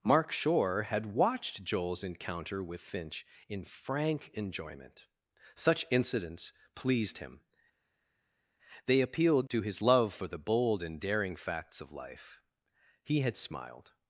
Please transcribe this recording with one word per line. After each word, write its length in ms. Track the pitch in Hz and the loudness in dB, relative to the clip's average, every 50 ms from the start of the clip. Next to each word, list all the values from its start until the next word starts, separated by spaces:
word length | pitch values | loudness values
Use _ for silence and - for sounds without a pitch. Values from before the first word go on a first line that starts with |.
| _ | _
Mark 280 | 104 139 156 160 - | 6 6 6 6 2
Shore 520 | - - - 151 175 156 104 92 90 104 107 | -4 0 2 2 4 4 2 2 2 0 0
had 300 | 101 110 104 110 107 101 | 0 -2 -2 -2 -2 2
watched 500 | 123 180 226 254 247 - - - - 95 | 2 2 2 2 -2 -8 -8 -10 -8 -4
Joel's 400 | - 110 95 87 87 90 - - | -2 0 0 0 0 -2 -2 -4
encounter 600 | 92 85 - - - 87 87 80 - 101 98 95 | -6 -8 -6 -6 -6 -4 -4 -6 -6 -6 -6 -4
with 180 | 85 87 87 | -6 -8 -10
Finch 420 | - - - 104 82 78 - - - _ - - - | -10 -8 -6 -6 -6 -6 -10 -12 -14 _ -20 -20 -12
in 160 | _ 107 98 85 | _ -8 -8 -8
frank 680 | - - - - - 135 143 156 156 156 143 - - - | -10 -16 -12 -6 -4 -2 0 0 0 -2 -2 -6 -10 -8
enjoyment. 720 | 110 104 98 85 - 82 76 73 69 65 64 _ - - _ _ _ _ _ _ _ - - _ | -6 -6 -6 -6 -8 -10 -10 -12 -14 -16 -18 _ -20 -20 _ _ _ _ _ _ _ -20 -16 _
Such 320 | - - 170 165 - - - | 2 2 4 4 2 0 2
incidents 640 | 127 123 120 - - 110 90 80 82 - - - _ _ - _ _ | 2 2 2 2 0 -2 -4 -4 -8 -8 -10 -10 _ _ -20 _ _
pleased 460 | - - 127 131 117 110 101 - - | -4 0 2 2 2 2 -2 -2 -6
him; 240 | - 64 65 67 _ _ _ _ _ _ _ _ _ _ _ _ _ _ _ _ _ _ _ _ _ _ _ _ _ - - - _ | -12 -14 -14 -20 _ _ _ _ _ _ _ _ _ _ _ _ _ _ _ _ _ _ _ _ _ _ _ _ _ -20 -20 -8 _
they 120 | - 131 135 | 4 4 4
appealed 480 | 131 127 - - 165 170 156 131 127 - | 4 2 2 2 4 6 6 6 4 2
to 100 | - 113 | 0 0
his 200 | 98 104 92 - | 0 0 -2 2
love 320 | 107 120 127 127 117 104 - | 6 6 6 6 6 2 -2
for 140 | - 95 | -8 -8
the 100 | 82 85 | -8 -8
bold 460 | 78 76 104 110 120 123 117 107 95 87 | -6 0 0 2 2 2 2 0 0 -2
and 160 | 80 80 78 | -6 -6 -6
daring 380 | 98 98 104 107 101 92 87 | -4 -2 -2 0 -2 -2 -6
facts 420 | - - 95 85 80 78 _ - - | -6 -6 -6 -6 -6 -6 _ -10 -10
of 120 | 78 69 73 | -10 -10 -12
life... 480 | 69 65 64 64 - - - - _ _ _ _ _ _ _ _ _ _ _ _ _ _ | -14 -12 -12 -14 -18 -20 -20 -20 _ _ _ _ _ _ _ _ _ _ _ _ _ _
He 160 | - 151 147 | 0 0 2
had 160 | 135 127 107 | 2 0 0
smiled. 560 | - - - 78 69 60 62 62 64 - - _ _ _ | -2 -6 -4 -6 -10 -10 -10 -14 -18 -20 -20 _ _ _